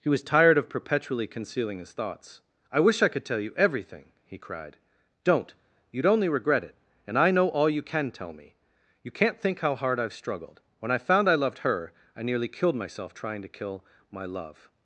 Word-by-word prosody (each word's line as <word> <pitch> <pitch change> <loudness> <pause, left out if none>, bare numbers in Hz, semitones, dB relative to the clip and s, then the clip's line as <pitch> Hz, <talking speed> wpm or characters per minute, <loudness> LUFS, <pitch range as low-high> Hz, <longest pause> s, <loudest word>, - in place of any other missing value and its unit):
He 150 - -2
was 140 -1 +2
tired 160 +2 +7
of 145 - +2
perpetually 130 -6 -3
concealing 110 -1 -6
his 90 - -15
thoughts. - - -9 0.3
"I - - +1
wish - - +5
I - - +8
could - - -5
tell - - -3
you 105 0 -7
everything!" - - 0
he - - -16
cried. - - -12 0.5
"Don't! - - +2 0.4
You'd 130 +8 0
only 205 -1 +4
regret 145 -6 +1
it. - - -16 0.3
And 105 +6 -1
I 170 - +7
know 185 0 +4
all 150 +1 +2
you 150 -1 -2
can 155 -5 -2
tell 90 -7 -12
me." 75 -1 -23 0.5
"You - - -11
can't 220 +1 +1
think 195 -4 -2
how 150 -4 0
hard 130 -1 -1
I've 115 -4 -5
struggled. - - -9 0.2
When 115 +2 -4
I 125 - +3
found 185 - +4
I 170 - +7
loved 135 -4 -1
her, 85 0 -2 0.2
I 115 - -10
nearly 120 0 -1
killed 175 +7 0
myself 100 -7 -8
trying 110 -2 -8
to 95 - -16
kill 95 -2 -9 0.2
my 95 -1 -10
love. 90 -4 -11
125 Hz, 210 wpm, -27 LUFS, 105-155 Hz, 0.5 s, I